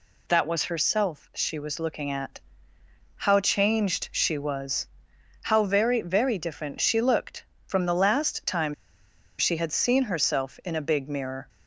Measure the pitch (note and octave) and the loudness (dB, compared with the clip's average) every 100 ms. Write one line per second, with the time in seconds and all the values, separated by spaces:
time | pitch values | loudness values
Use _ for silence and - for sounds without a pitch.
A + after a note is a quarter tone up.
0 | _ _ _ E3+ D3+ E3 - E3 - G#3+ | _ _ _ 0 2 -2 -2 -2 0 0
1 | G3+ D3+ _ - - D3+ D3 D3 D#3+ - | 0 -4 _ -8 -6 -4 -6 -4 -6 -4
2 | C#3+ C#3 C3+ - - - - - - - | -4 -4 -6 -12 -20 -20 -20 -20 -20 -20
3 | - - - G3+ G3 - G#3 A3+ G3+ - | -20 -4 4 4 4 2 2 2 0 -2
4 | - - - D3+ C#3+ C#3 C#3 - - - | -4 -2 -2 -2 -2 -4 -4 -6 -6 -16
5 | _ - - - - A3 G3+ G3+ A#3 B3 | _ -20 -20 -14 2 2 4 2 4 0
6 | F3 F#3 C4+ G3 E3+ - D3 - - A3+ | 2 2 2 0 -4 -6 -8 -2 0 2
7 | B3 A#3+ - - _ _ - F#3 F3 F3 | 4 2 0 -16 _ _ -2 0 2 2
8 | G3 B3 D4+ - - F3 D3+ D3+ _ _ | 4 2 -2 -4 -4 -2 -2 -4 _ _
9 | _ _ _ - - D#3+ E3 - - C4 | _ _ _ -4 -2 0 -2 -2 2 2
10 | A3+ E3+ - C#3+ C3 - - D#3+ D3 D3+ | 2 0 0 0 -2 -8 -4 -4 0 0
11 | C#3 C#3+ C3 C3+ - _ | 0 -4 -4 -6 -10 _